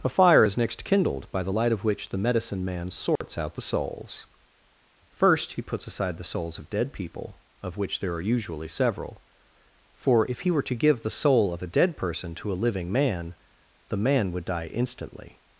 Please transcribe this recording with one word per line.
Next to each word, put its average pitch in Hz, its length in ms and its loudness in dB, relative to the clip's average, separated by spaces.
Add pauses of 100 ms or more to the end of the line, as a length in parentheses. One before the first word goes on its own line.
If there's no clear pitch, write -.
A - 60 0
fire 175 340 8
is 104 140 4
next 117 300 -2
kindled, 104 440 0
by 95 120 -2
the 92 100 -2
light 113 220 2
of 101 120 -2
which 107 260 0
the 95 80 -2
medicine 107 460 0
man 90 280 -4
sorts - 440 -2
out 78 200 -4
the - 60 -6
souls. - 640 -4 (880)
First 170 420 2
he 123 80 -4
puts - 260 -6
aside 90 300 -2
the 90 120 -4
souls 82 300 -4
of 87 100 -16
dead 123 220 -2
people, - 480 -8 (240)
of 90 140 -6
which 98 200 -2
there 90 160 -2
are 95 220 0
usually 80 320 -4
several; 104 540 -2 (680)
for 120 360 4
if 123 140 -6
he 180 100 2
were 151 100 2
to - 140 -4
give 135 260 2
the - 80 -2
soul 113 440 4
of 85 80 -6
a 87 120 -8
dead 165 220 4
person 85 380 -4
to 101 180 -4
a 92 100 -2
living 95 300 0
man, 95 440 0 (520)
the - 80 -2
man 107 360 2
would 87 120 -4
die 82 240 -4
instantly. - 720 -6 (200)